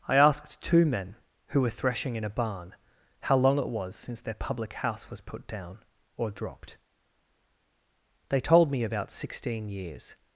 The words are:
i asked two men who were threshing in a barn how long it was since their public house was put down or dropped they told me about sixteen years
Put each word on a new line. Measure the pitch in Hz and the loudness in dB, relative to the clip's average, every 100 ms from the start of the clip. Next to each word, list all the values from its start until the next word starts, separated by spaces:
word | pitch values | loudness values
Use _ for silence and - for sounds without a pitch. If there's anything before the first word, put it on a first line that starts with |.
| - | 4
i | |
asked | 135 147 147 - - | 6 6 6 -10 -12
two | - 170 | 4 4
men | 160 107 95 - _ _ _ | 6 2 -4 -12 _ _ _
who | 143 | 0
were | 123 | 0
threshing | - 127 117 135 | 0 -2 -2 -4
in | 113 | -4
a | 107 | -4
barn | 107 113 95 87 - _ _ _ _ | -2 -4 -4 -10 -18 _ _ _ _
how | - 135 | 2 6
long | 131 143 | 6 4
it | 123 | 0
was | 113 92 | -4 -6
since | - - 117 | -8 -10 -8
their | - | -8
public | 107 - 117 110 | -8 -4 -4 -4
house | - 123 107 - | -4 -4 -4 -10
was | 101 | -12
put | - 113 - | -12 -12 -10
down | 104 87 101 _ _ _ - | -10 -8 -14 _ _ _ -6
or | 113 | -6
dropped | 104 80 65 - - _ _ _ _ _ _ _ _ _ _ _ _ _ _ _ | -4 -10 -10 -20 -20 _ _ _ _ _ _ _ _ _ _ _ _ _ _ _
they | 135 | -2
told | - 165 156 | 6 6 6
me | 135 | 2
about | 110 107 98 | -2 -2 -4
sixteen | - - - - 113 104 | -6 -6 -6 -6 -6 -6
years | 98 90 71 - - _ | -6 -8 -8 -10 -12 _